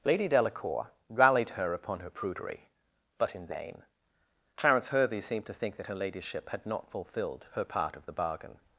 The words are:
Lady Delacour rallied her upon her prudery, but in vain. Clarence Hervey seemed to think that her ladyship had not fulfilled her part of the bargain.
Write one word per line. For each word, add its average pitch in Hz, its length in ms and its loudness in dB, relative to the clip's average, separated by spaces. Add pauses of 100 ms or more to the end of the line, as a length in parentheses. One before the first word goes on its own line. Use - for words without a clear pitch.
Lady 190 240 2
Delacour 110 600 2 (220)
rallied 123 400 6
her 90 240 -2
upon 90 260 -4
her 87 100 -10
prudery, - 520 -6 (580)
but - 160 0
in 90 100 -10
vain. 80 380 -10 (760)
Clarence 131 300 4
Hervey 127 340 2
seemed 110 240 -4
to 101 80 -10
think 101 220 -6
that 95 120 -10
her 101 80 -6
ladyship 95 540 -6
had - 160 -6
not 107 240 -4
fulfilled 90 640 -6
her 107 100 -2
part 82 320 -2
of - 120 -14
the 78 80 -12
bargain. - 460 -4 (180)